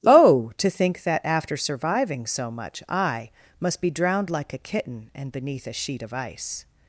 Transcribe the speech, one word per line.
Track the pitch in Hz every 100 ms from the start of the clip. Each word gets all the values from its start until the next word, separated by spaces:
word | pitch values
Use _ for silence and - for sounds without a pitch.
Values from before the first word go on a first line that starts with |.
Oh! | - 302 277 135 113 -
to | 196
think | - 180 175
that | 180 160
after | 151 160 -
surviving | 143 - 135 156 214 247 131
so | 110 - 120
much | 117 104 - -
I | 185 185 117 117 _ - _
must | 180 -
be | 180
drowned | 151 180 196 190
like | 160 143
a | -
kitten | - 214 - 117 110
and | - 139
beneath | 131 135 135 117
a |
sheet | 113 - 127
of | 110
ice. | 123 120 - - - - _